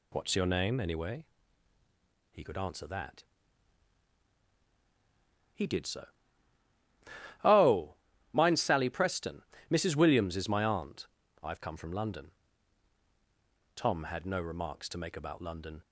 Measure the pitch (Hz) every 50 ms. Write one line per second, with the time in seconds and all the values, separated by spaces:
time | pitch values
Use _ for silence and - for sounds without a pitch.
0 | _ _ - - - - - 98 92 90 90 90 92 104 123 135 101 85 82 80
1 | 82 90 117 156 160 _ _ _ _ _ _ _ _ _ _ _ _ _ _ _
2 | _ _ _ _ _ _ _ - - - 78 92 95 92 - - - 76 90 95
3 | 76 - - - - _ _ _ _ _ _ _ _ _ _ _ _ _ _ _
4 | _ _ _ _ _ _ _ _ _ _ _ _ _ _ _ _ _ _ _ _
5 | _ _ _ _ _ _ _ _ _ _ _ - 208 160 - 85 67 - - -
6 | - - _ _ _ _ _ _ _ _ _ _ _ _ _ _ _ _ _ _
7 | _ - - - - - - _ - 180 208 208 180 139 110 90 76 - - _
8 | _ _ _ _ _ _ - 135 160 175 170 - - - 151 135 131 127 - -
9 | 185 175 - - - 85 73 - - _ - - - _ - 156 - 190 147 143
10 | 170 165 143 120 101 92 87 95 90 107 101 104 107 110 107 90 73 69 - -
11 | - _ _ _ _ _ _ _ - 76 82 - - 87 80 80 - 82 87 101
12 | 110 110 92 76 69 - _ _ _ _ _ _ _ _ _ _ _ _ _ _
13 | _ _ _ _ _ _ _ _ _ _ _ _ _ _ _ - - 120 95 80
14 | 78 - 85 85 82 95 95 92 85 82 82 87 85 82 - - - - - 87
15 | 85 82 - - 73 73 78 - 87 85 82 82 78 80 78 76 _ _